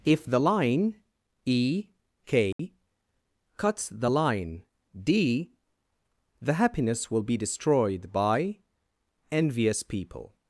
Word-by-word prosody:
If 155 0 +3
the 125 -1 +2
line 170 - +3 0.5
E 130 +11 +1 0.4
K 150 - 0 0.8
cuts 210 +1 -1
the 120 +3 -1
line 100 - 0 0.3
D 135 - +1 0.9
the 145 - +1
happiness 150 - +1
will 110 -1 0
be 120 +2 -1
destroyed 105 - 0
by. 110 - +1 0.7
envious 120 -9 +1
people. 95 -5 -10
125 Hz, 95 wpm, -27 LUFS, 110-160 Hz, 0.9 s, If